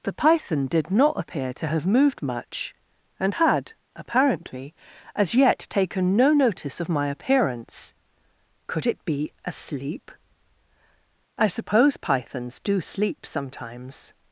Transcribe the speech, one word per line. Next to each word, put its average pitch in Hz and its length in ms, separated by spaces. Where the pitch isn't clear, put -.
The 190 100
python 262 520
did 156 240
not 247 280
appear 131 360
to - 140
have 151 200
moved 254 360
much, - 520
and 190 160
had, 185 400
apparently, 165 760
as 202 180
yet 247 240
taken 190 580
no 262 160
notice 254 480
of 160 80
my 147 200
appearance; 143 880
could - 180
it - 180
be 147 280
asleep? 143 680
I 226 120
suppose 240 480
pythons 123 640
do 196 200
sleep 190 460
sometimes? 127 880